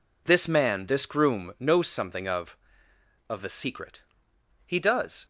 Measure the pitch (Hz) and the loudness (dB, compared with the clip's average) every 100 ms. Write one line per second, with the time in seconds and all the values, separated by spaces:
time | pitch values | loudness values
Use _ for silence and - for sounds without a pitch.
0 | _ _ - 175 - 156 127 98 95 135 | _ _ 4 4 4 2 2 -2 -2 -2
1 | - 147 147 107 90 - 135 175 165 - | 0 2 2 2 -6 -4 2 2 2 -4
2 | 95 92 95 90 85 - _ _ _ _ | -4 -4 -2 -4 -4 -18 _ _ _ _
3 | _ _ _ 107 98 - 131 - - - | _ _ _ -8 -6 -6 -6 -8 -14 -16
4 | _ _ _ _ _ _ _ 175 190 240 | _ _ _ _ _ _ _ 0 2 0
5 | - - | -4 -8